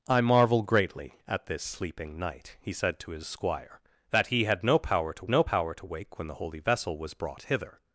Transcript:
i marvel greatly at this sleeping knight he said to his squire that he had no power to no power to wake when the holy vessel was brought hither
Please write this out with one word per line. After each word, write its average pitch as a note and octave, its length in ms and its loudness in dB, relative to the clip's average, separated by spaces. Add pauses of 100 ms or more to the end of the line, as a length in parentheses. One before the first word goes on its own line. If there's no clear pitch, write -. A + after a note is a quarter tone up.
i B2+ 140 4
marvel A#2+ 420 6
greatly F#2+ 500 0 (140)
at - 180 -4
this D2+ 180 -4
sleeping D#2+ 540 -8
knight E2 420 -8
he G2 140 -8
said F2 260 -2
to - 120 -12
his D#2+ 160 -10
squire D#2 520 -6 (300)
that A2 180 2
he A#2+ 160 0
had G#2 200 2
no C#3 160 4
power D#2+ 340 0
to - 160 -12
no C#3+ 160 4
power E2 340 0
to - 120 -14
wake E2 340 -10
when E2 80 -6
the D2+ 80 -10
holy D#2+ 260 -10
vessel F#2 360 -2
was D#2 180 -8
brought D2 280 -8
hither - 380 -6 (140)